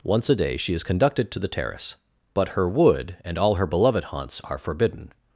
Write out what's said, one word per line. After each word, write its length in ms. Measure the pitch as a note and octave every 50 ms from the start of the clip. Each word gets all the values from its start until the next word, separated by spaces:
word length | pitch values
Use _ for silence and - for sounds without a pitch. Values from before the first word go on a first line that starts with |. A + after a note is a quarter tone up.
| -
Once 240 | F2 G2+ A#2 A#2 -
a 40 | C#3
day 220 | G2 E2 C#2 B1+
she 160 | - - - F2+
is 80 | E2
conducted 480 | - - F#2 F2+ C3+ C#3+ - - A2+ -
to 80 | -
the 100 | - F#2+
terrace; 480 | - - - C2+ G#1+ - - - - - _ _ _ _ _ _ _ _
but 240 | G2 F#2+ - -
her 100 | G2 F#2
wood 500 | F2+ G2 C#3 E3+ C3+ D#2 C2+ B1 F2+ F2+ - -
and 140 | F2 E2+
all 160 | E2+ G2 G#2+ G#2
her 140 | F2 F#2+
beloved 380 | D#2+ E2+ F2 G#2+ B2+ A2+ G2 D#2
haunts 360 | - - C#2+ C2+ C2 - -
are 160 | - - C#2+
forbidden. 560 | C#2 - - D2+ D2+ A2+ G#2 - D#2+ D#2 - _ _ _ _ _